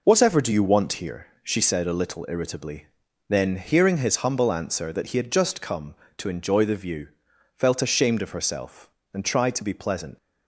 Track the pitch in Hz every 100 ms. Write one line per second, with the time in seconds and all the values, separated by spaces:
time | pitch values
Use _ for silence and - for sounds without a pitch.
0 | - 214 233 170 123 104 95 101 90 -
1 | 82 62 - _ - 117 - 92 87 87
2 | 90 85 - 85 80 78 76 73 _ _
3 | _ _ _ 101 95 92 - 156 190 170
4 | 123 - 127 135 120 85 82 - 82 82
5 | 85 123 120 185 180 - - 85 73 -
6 | _ - 101 87 90 101 107 104 92 78
7 | 71 _ _ _ _ _ 127 127 123 -
8 | 123 113 95 87 - 73 62 - - _
9 | _ 98 - 131 123 123 107 92 107 90
10 | 76 - _ _